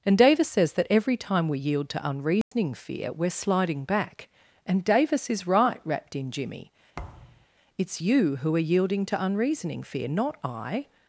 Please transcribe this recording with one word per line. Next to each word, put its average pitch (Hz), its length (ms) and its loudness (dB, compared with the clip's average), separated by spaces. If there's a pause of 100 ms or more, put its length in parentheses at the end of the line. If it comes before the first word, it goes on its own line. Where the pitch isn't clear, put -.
And 196 120 6
Davis 285 320 6
says 170 240 2
that - 160 0
every 220 260 2
time 180 320 0
we 143 120 -2
yield 143 300 -2
to 147 200 -6
unreasoning 156 640 -2
fear, - 380 -8
we're 170 180 -4
sliding 175 560 -2
back..."" - 440 -4 (360)
And 185 180 0
Davis 262 460 2
is 196 160 -4
right!" 202 400 2
rapped - 300 -6
in 135 160 -6
Jimmy." 110 400 -10 (1080)
It's - 260 -6
you 180 360 2
who 156 180 0
are 165 40 4
yielding 185 480 2
to 190 160 -2
unreasoning 196 600 -2
fear, 123 240 -6
not 220 360 -2
I. 127 440 -6 (220)